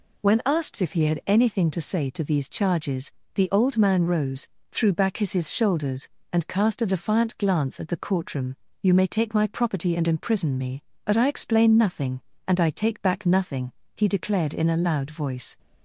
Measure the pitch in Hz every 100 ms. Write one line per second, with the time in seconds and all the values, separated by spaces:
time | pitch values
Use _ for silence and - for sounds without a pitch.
0 | _ _ 202 220 254 320 - - 180 175
1 | 151 151 - 214 240 - 165 165 - 175
2 | 135 - 147 147 139 - 196 170 143 131
3 | - - _ - 190 202 254 233 202 185
4 | 170 170 135 135 - - _ - 214 175
5 | 190 - 208 185 160 - 214 170 143 131
6 | - - - 175 - 190 214 - 208 185
7 | - 214 233 - 196 175 135 - 160 170
8 | - 185 - 143 127 131 - _ 185 180
9 | 190 - 220 208 208 - - 170 180 170
10 | 170 160 - 220 151 131 131 135 _ -
11 | - 220 262 - - 220 226 220 202 -
12 | 131 127 - - - 180 165 - 220 220
13 | 190 - 175 185 185 131 127 - - -
14 | 208 202 - 202 151 - 165 165 175 151
15 | 143 156 143 127 - - _ _